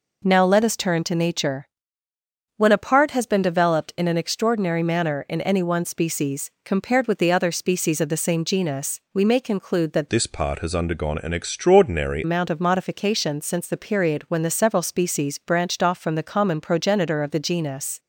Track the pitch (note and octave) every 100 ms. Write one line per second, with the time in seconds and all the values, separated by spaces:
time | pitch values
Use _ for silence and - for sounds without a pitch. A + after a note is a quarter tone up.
0 | _ _ G3 F#3 F#3 G3+ A3 - F#3+ E3
1 | E3 E3+ E3+ E3 D3 C3+ - _ _ _
2 | _ _ _ _ _ - G#3+ G3+ - C4+
3 | D4 B3+ A#3 G3+ F#3 F3 F3 D#3+ - -
4 | F3 E3 E3 - A3 A#3 F#3 E3 E3+ E3
5 | E3 C#3+ - E3 - G3 F3 E3+ F3 -
6 | E3 - D3 C#3 - _ - G3 - B3+
7 | A#3 G3 E3+ F3+ F3+ E3+ - F3+ - D#3
8 | D3+ D#3 - E3 E3 F#3+ F3 C3+ C#3+ -
9 | _ G3 G#3 B3 - G3 - F#3 D#3+ D#3+
10 | D3 A2+ - - C#2+ C#2+ D#2+ E2+ E2+ D#2+
11 | D2+ D#2 E2 E2+ - - F3 F#3+ D#3+ E2
12 | C#2 C#2+ E3 F3 F3+ D#3+ F3 F#3 F3+ -
13 | G3+ A3 - D3 - F3 - E3+ - G#3
14 | E3+ D3 - E3 E3 - A3 G3 - -
15 | F3 - C#3+ - - E3+ F3 - F3 F3+
16 | E3+ D#3+ D#3 G#3 G#3 D#3 - E3+ G3 G#3
17 | E3 D3+ D3 D#3+ - F3 D3 C3+ - -